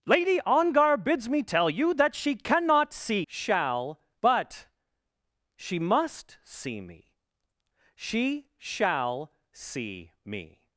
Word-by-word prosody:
"Lady 365 +1 +4
Ongar 300 -3 +4
bids 270 -6 -2
me 290 +1 0
tell 170 -4 +2
you 315 - +1
that 295 -2 +2
she 290 -1 -2
cannot 300 +4 +3
see 220 -9 -2
shall." 125 +4 -2 0.2
"But 245 +2 +1 0.9
she 180 - -6
must 315 - -1
see 130 - -10
me. 85 -3 -20 0.8
She 275 +5 -3
shall 125 +5 -2 0.2
see 95 - -10
me!" 100 -6 -12
240 Hz, 110 wpm, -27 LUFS, -, 0.9 s, Lady